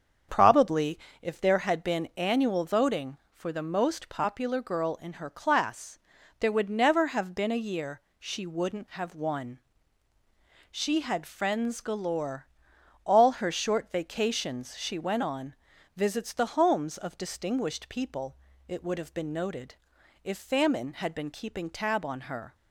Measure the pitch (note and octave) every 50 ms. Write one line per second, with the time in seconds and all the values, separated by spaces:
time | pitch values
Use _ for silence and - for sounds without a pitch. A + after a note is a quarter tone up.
0 | _ _ _ _ _ _ - - G3 G#3 A#3+ D4 B3+ - D#3 D#3 D3+ D3 E3 -
1 | - - - _ - E3+ D#3+ - - F#3+ F#3+ F#3 - G3+ F3 D#3+ - F3+ E3+ E3
2 | E3 - _ - F3 F#3+ A3+ C4+ C#4 A#3+ G3 F3 E3 D#3+ G#3 G#3+ C4 C#4+ A3+ D#3
3 | C3+ C3 C#3 _ _ _ _ _ - E3+ D#3+ D#3+ D#3 D#3+ E3+ G3 A#3 D#4 D#4+ -
4 | - _ - - B3 G#3 - - B3+ B3 B3+ B3+ B3 - F#3 E3 D#3+ E3 D#3+ -
5 | D#3 E3+ E3+ - E3 C#3+ _ - - D4+ D4 B3 D#3 A2 A#2 - - - - _
6 | _ _ _ - - - _ _ - A3 G#3+ A3 G#3 G3 G#3+ A3 A#3+ C#4+ D#4 E4
7 | D#4+ C#4 - A#3 F#3 F#3 F3+ G3+ G3+ G#3+ A#3 A#3 A3 G#3+ F#3+ E3 D3+ C#3 C#3+ -
8 | _ _ _ _ - - - - F#3+ F3 D#3+ E3 F3 F#3 G#3 G#3 G3 _ - F#3
9 | F#3 E3+ - D#3 D3+ D#3 D3 C#3 C3 A#2+ B2 C3 _ _ _ _ _ _ _ _
10 | _ _ _ _ _ _ _ _ _ _ _ - - _ - - - D4 D4+ D#4+
11 | C#4+ B3 G#3 E3 D#3 - - - G3+ G3 G#3 A3+ A#3 A#3 A3+ - - A3+ G#3+ G#3
12 | F#3+ F3 E3 E3 D3+ C#3 C3+ C3+ - _ _ _ _ _ _ _ _ - _ _
13 | _ - F#3+ A3 A#3 C4 B3+ - A3 F3 E3 - - A3+ G#3+ A3 - - - F3+
14 | E3 - - - G#3+ A3+ A3+ - - D#3+ B2+ B2 B2+ - - - - - - E3
15 | D#3+ F3+ G#3 A#3 G#3 D#3+ C3+ C3+ C3 C#3 C#3 _ _ _ _ - - _ _ F3+
16 | G3+ G#3 G3 A#3 - - - - A#3+ A3 - D4+ E4 F4+ D4 E3+ D3 D#3 - -
17 | - F3 - - F#3 - - - - F3 A#3+ C4 A3 D#3 - - - _ - B3
18 | C4 - - C3+ C3+ C3 - - - - - _ _ - F3+ F3 - F3 F3+ E3+
19 | D#3+ - _ E3+ D#3+ D3+ D3+ E3 F3+ G3 F#3 B2+ B2+ B2+ - _ _ _ _ _
20 | _ _ _ _ _ F#3+ G3 - - - C4 C4+ D4+ D#4 B3+ B2+ A#2 C#3 D3+ -
21 | F#3 E3 D#3+ - D3+ D3+ - - - A3 - G3 E3+ E3 - - A3 G#3+ A3 G#3+
22 | E3+ C#3+ C3 C3 C3 - C#3 A#2 E2 - _ _ _ _